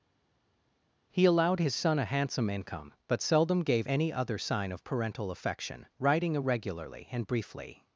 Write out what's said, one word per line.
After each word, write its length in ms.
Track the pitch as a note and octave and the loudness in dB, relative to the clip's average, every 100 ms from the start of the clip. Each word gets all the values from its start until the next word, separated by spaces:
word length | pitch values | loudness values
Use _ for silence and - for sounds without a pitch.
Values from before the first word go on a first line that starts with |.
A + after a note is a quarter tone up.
| _ _ _ _ _ _ _ _ _ _ _ | _ _ _ _ _ _ _ _ _ _ _
He 140 | - | 4
allowed 340 | F3+ E3+ E3 F#3 | 6 6 4 2
his 160 | D#3+ | 0
son 240 | - E3 D#3 | 2 2 2
a 60 | |
handsome 440 | G#2+ C#3 C#3 - G#2+ | 0 0 0 0 -2
income, 440 | G2+ - E2+ D2 _ - | -2 -6 -10 -10 _ -4
but 120 | A#2+ | -2
seldom 420 | - D#3 D#3+ F3+ | 2 4 4 2
gave 260 | D3 A#2 A2 | 2 0 2
any 260 | C#3 D#3+ | 0 0
other 260 | C#3 B2 G#2 | -2 -4 -4
sign 340 | - A2 G2 | -2 -2 -2
of 100 | F2+ | -6
parental 480 | - C3 A2+ G#2+ G2+ | -4 -4 -4 -4 -6
affection 560 | F2+ A2 E2+ - - - _ | -4 -6 -6 -8 -12 -16 _
writing 340 | C3+ D#3 E3+ | 2 2 0
irregularly 720 | D3 C3 B2 G#2 E2+ D2 B1 - | 0 0 -2 -2 -6 -8 -12 -6
and 140 | A#2+ A2 | -6 -2
briefly. 580 | A#2+ - - - - _ | -2 -4 -12 -12 -16 _